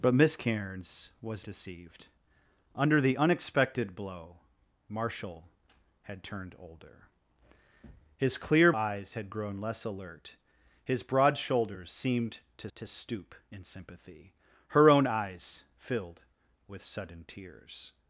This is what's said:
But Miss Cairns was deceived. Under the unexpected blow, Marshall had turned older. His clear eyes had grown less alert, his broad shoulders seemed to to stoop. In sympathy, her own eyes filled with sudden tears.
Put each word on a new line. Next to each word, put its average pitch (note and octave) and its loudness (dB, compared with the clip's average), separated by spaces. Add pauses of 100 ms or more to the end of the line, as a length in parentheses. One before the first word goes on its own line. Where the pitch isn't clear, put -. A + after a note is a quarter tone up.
But B2+ 6
Miss D3+ 6
Cairns G2 -4
was A2 -8
deceived. F2 -14 (680)
Under D3+ 4
the C3 4
unexpected C3 2
blow, F2 -12 (500)
Marshall G#2 -6 (580)
had F#2+ -12
turned F#2 -10
older. D#2+ -20 (1040)
His C3 0
clear E3 6
eyes G#2 -2
had G#2+ -8
grown G2+ -6
less A2 -4
alert, F#2+ -10 (480)
his B2+ -2
broad C3+ 4
shoulders G#2 -2
seemed A#2+ -2 (180)
to G#2+ -10
to A2 -12
stoop. - -8 (160)
In F#2+ -14
sympathy, F2 -16 (360)
her D3+ 8
own C#3+ 8
eyes G#2 -4 (120)
filled F#2+ -6 (440)
with G2 -14
sudden E2+ -10
tears. - -16 (160)